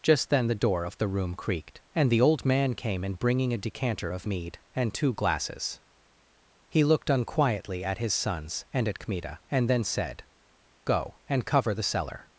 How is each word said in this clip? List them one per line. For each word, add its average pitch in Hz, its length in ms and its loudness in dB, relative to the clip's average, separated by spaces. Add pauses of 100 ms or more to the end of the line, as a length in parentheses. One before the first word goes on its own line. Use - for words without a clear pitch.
Just - 280 2
then 127 160 4
the 113 80 2
door 98 280 2
of 87 140 -8
the 107 100 0
room 95 280 0
creaked, - 460 -4 (120)
and 143 160 2
the 113 120 6
old 151 220 4
man 131 300 2
came 95 300 -4
in 98 100 -2
bringing 123 400 0
a 117 40 -2
decanter 101 560 -4
of 92 180 -6
mead 90 320 -4 (160)
and 120 180 0
two 135 220 0
glasses. - 680 -4 (880)
He 156 160 4
looked 151 240 2
unquietly 113 760 0
at 95 140 0
his 110 140 -2
sons 80 640 -4
and 120 140 2
at 101 100 -4
Kmita, 85 400 -6 (120)
and 123 200 2
then 123 140 2
said, - 400 -6 (580)
"Go - 320 -2 (140)
and 135 180 0
cover 123 260 2
the 101 100 -4
cellar." - 560 -4